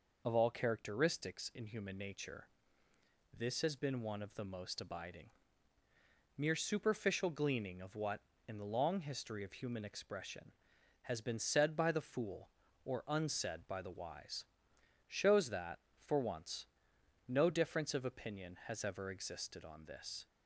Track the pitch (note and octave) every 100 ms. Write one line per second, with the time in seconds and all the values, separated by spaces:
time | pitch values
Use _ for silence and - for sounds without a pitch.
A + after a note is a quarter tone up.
0 | _ _ B2 A#2 A#2 - A#2+ A2 - G#2+
1 | D#3+ - F#2+ - - - A2 A2+ G2 F#2+
2 | G2 F#2+ - - - _ _ _ _ _
3 | _ _ _ G2+ A#2 - D#3+ C#3+ C#3+ C3
4 | A2 G#2 G2+ - G2 F#2 F#2 - G2 F2
5 | F2 E2 A2 _ _ _ _ _ _ _
6 | _ _ _ - D3 D#3+ - G#3 G#3+ G#3
7 | G3 - F#3 C#3 D3 B2+ G2 F2+ F#2 G#2+
8 | G#2 G#2 _ _ - G#2+ G2+ A2+ D3+ G3
9 | D3 B2+ - G#2+ G2 - B2+ A#2+ G#2 -
10 | - G2 - - - _ _ _ _ _
11 | - A#2 A#2 A2+ - D3+ D#3 D#3 D#3+ D#3
12 | - - G#2+ E2+ - _ _ _ - B2+
13 | - D3+ D#3 - F#2+ E2 - F#2+ F2+ F2+
14 | E2+ D2+ - - - _ _ _ _ _
15 | _ - F#3+ G#3 C#3 G2 E2+ - _ _
16 | - D3 A#2 D#2+ - - - _ _ _
17 | _ _ - B2+ E3+ E3 D#3+ D#3+ D3+ C#3
18 | B2+ - A2+ G2+ F2+ F#2 - - G#2 F#2+
19 | F#2+ F#2 - F2+ - F2 E2 D#2 D2+ C2+
20 | - - - _